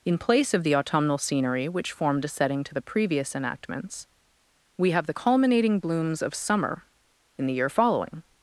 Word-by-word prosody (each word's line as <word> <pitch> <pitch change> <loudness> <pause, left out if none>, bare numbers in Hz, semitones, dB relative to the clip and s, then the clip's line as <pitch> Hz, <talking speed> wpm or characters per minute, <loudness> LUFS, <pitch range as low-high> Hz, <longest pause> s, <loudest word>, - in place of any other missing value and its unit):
In 175 -1 +1
place 245 - +3
of 195 -5 +2
the 150 -2 +3
autumnal 145 0 +1
scenery 130 0 -1
which 180 +1 -4
formed 145 -3 -1
a - - -4
setting 140 -1 -1
to - - -14
the 135 - -3
previous 155 - -1
enactments, 135 - -7 0.7
we 180 0 +3
have 175 -1 +1
the 160 - -4
culminating 240 - +3
blooms 160 -1 -2
of - - -3
summer 210 -1 -1 0.5
in 135 - -3
the 130 - -1
year 130 +1 0
following. 210 -4 +1
160 Hz, 180 wpm, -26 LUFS, 140-210 Hz, 0.7 s, place